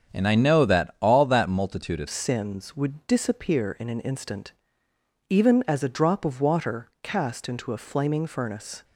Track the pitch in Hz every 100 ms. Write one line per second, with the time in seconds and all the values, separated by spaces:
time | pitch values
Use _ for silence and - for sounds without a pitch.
0 | _ - 98 110 139 160 120 90 80 _
1 | 101 127 139 123 90 92 98 92 - 82
2 | - - - 120 104 98 - 147 139 147
3 | - 247 - - - 147 101 - 117 117
4 | - 131 - 101 - _ _ _ _ _
5 | _ _ _ 190 226 247 220 143 139 117
6 | 160 196 160 127 143 165 127 113 117 _
7 | - 202 139 - - 123 - 107 - 143
8 | 147 151 160 - 120 104 - - _